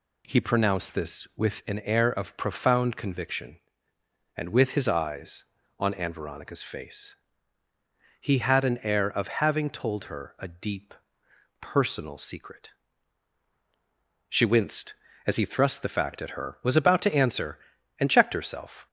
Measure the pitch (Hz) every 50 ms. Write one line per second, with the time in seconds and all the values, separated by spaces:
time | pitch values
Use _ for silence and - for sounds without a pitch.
0 | _ _ _ _ _ - - 123 - - 120 113 110 104 98 95 - - - 98
1 | 85 - - - - - _ - 110 104 - - _ - 101 104 - 104 110 117
2 | 117 120 - - 98 - _ - - 104 - - - 127 123 123 123 123 113 -
3 | - 98 87 87 85 - - - - 60 80 _ _ _ _ _ _ _ _ _
4 | _ _ _ _ _ _ _ - 82 87 95 120 131 - - 147 127 - 87 85
5 | 80 76 73 71 76 - - - _ _ _ _ _ _ _ _ 101 98 98 98
6 | 87 85 82 80 76 76 71 73 73 - - - - - - 69 65 - - -
7 | - - - _ _ _ _ _ _ _ _ _ _ _ _ _ _ _ _ _
8 | _ _ _ _ - - 139 123 - 135 131 135 131 131 123 120 - 107 104 104
9 | 98 101 - 101 101 - - - 151 156 147 156 151 143 - - - 117 104 104
10 | - - 80 71 69 - _ - - 87 85 - - 107 101 98 _ _ - -
11 | _ _ _ _ _ _ _ _ _ _ _ _ - - - 143 123 - - -
12 | 78 76 71 71 - - - 71 - - - - - - _ _ _ _ _ _
13 | _ _ _ _ _ _ _ _ _ _ _ _ _ _ _ _ _ _ _ _
14 | _ _ _ _ _ _ - - 123 101 113 117 101 - - - - - - _
15 | _ _ - - _ - - - 104 - - - 135 143 - - - 101 - -
16 | 78 71 - - 80 78 - - 67 65 - _ - 123 127 156 - 180 185 165
17 | - 151 151 143 135 123 - - 85 76 73 _ - _ _ _ _ _ _ _
18 | 143 143 - 151 131 - - 85 - - - - 78 - - - - _